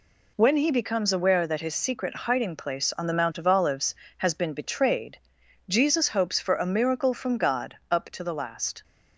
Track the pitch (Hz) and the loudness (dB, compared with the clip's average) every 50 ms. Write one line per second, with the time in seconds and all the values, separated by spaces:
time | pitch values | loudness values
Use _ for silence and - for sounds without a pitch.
0 | _ _ _ _ _ _ _ - 214 262 302 294 285 330 262 254 214 - 220 226 | _ _ _ _ _ _ _ 4 4 6 6 4 2 2 2 0 0 0 -2 -2
1 | 214 196 196 180 175 190 190 180 170 151 160 151 160 160 - - - - 247 - | 0 0 0 2 4 4 4 4 2 0 -2 -2 -2 -4 -4 -4 -4 -4 -4 -4
2 | - - - - - - 247 262 240 185 160 - - 143 135 135 - - - - | -4 -6 -6 -6 -2 0 0 0 0 -2 -6 -6 -6 -6 -6 -4 -4 -4 -4 -2
3 | 170 170 165 170 170 170 160 - 160 180 190 196 180 151 135 135 - - - - | -2 -2 0 2 0 0 -2 0 2 4 4 4 4 2 0 0 -4 -6 -6 -8
4 | - - _ _ - 180 160 - 180 160 147 147 - - - - 269 240 170 113 | -20 -20 _ _ -2 -2 0 -2 -4 -4 -4 -6 -8 -8 -2 0 2 2 2 0
5 | 113 131 - - _ _ _ _ _ _ _ _ _ - 180 220 269 302 285 330 | -4 -10 -16 -20 _ _ _ _ _ _ _ _ _ -2 2 2 2 4 2 0
6 | - - - 208 185 175 - - - - 175 - 180 180 190 214 247 254 262 254 | 0 0 0 0 0 0 -2 -4 0 0 0 0 0 0 0 2 2 2 0 2
7 | - 262 240 - - 254 247 214 180 147 131 123 120 - - - _ _ 175 170 | 0 0 0 0 -2 -4 0 2 2 2 2 0 -4 -8 -12 -20 _ _ 0 0
8 | - - - - 175 170 160 151 135 113 113 - - - - - _ _ _ _ | 0 -4 -12 -6 -6 -4 -4 -4 -6 -8 -8 -8 -8 -8 -8 -10 _ _ _ _
9 | _ _ _ | _ _ _